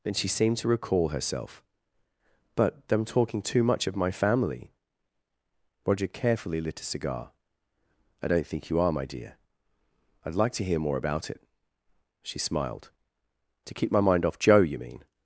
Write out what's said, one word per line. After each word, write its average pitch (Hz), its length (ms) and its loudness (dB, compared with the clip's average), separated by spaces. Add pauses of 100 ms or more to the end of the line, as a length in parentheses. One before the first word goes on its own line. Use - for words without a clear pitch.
Then 104 100 -4
she - 140 -4
seemed 113 300 0
to - 100 -4
recall 95 420 2
herself: 64 540 -6 (920)
"But - 340 0
I'm 110 160 2
talking 113 360 0
too 120 220 2
much 120 240 2
of 95 80 -4
my 92 160 0
family." 101 640 0 (1120)
Roger 98 220 0
carefully 95 540 -2
lit 78 200 -6
a - 20 -16
cigar: 65 480 -6 (920)
"I 69 60 -6
don't 82 200 2
think - 220 -8
you 82 100 2
are, 87 120 4
my 69 140 -2
dear. 62 320 -12 (880)
I'd 80 120 -6
like 107 180 2
to 110 100 -4
hear 90 160 2
more 76 180 0
about 73 320 -4
it." - 120 -10 (840)
She - 160 -12
smiled: 64 520 -4 (760)
"To - 80 -14
keep - 180 -2
my 107 100 4
mind 90 240 4
off 82 140 -2
Joe, 104 220 8
you 73 160 0
mean." 60 260 -12 (220)